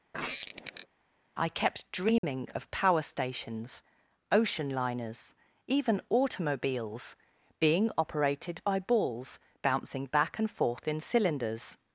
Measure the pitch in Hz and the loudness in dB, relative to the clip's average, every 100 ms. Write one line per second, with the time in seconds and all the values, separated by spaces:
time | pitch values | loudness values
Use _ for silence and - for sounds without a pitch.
0 | _ - - - - - - - - _ | _ -4 -2 -4 -6 -10 -12 -14 -18 _
1 | _ _ _ - 165 - - - - - | _ _ _ -4 -4 0 -2 -2 -10 -2
2 | 196 226 160 131 123 - - - 196 165 | 2 2 0 -4 -6 -8 -8 2 4 4
3 | 151 - 131 127 - 113 113 - _ _ | 0 -4 -4 -4 -6 -8 -8 -12 _ _
4 | _ _ _ 208 226 - 143 131 123 123 | _ _ _ 4 4 -2 -2 -2 -2 -2
5 | 117 113 - - _ _ - 277 247 202 | -6 -8 -12 -16 _ _ -2 0 2 0
6 | - 233 269 - 160 139 135 127 110 113 | 2 2 2 0 -2 0 0 -2 -4 -6
7 | - - _ _ _ _ 156 170 220 - | -8 -12 _ _ _ _ 4 4 2 2
8 | 160 151 143 143 - 165 - 196 185 233 | 0 2 2 2 -4 -4 0 0 2 2
9 | 156 117 131 - _ _ 139 131 - 135 | 2 -2 -8 -14 _ _ 0 0 -2 -6
10 | 135 147 151 - 220 - 127 120 - 156 | 2 2 2 0 -2 2 0 0 -2 -2
11 | - 240 196 147 113 113 - - _ | 0 2 2 0 -2 -2 -6 -10 _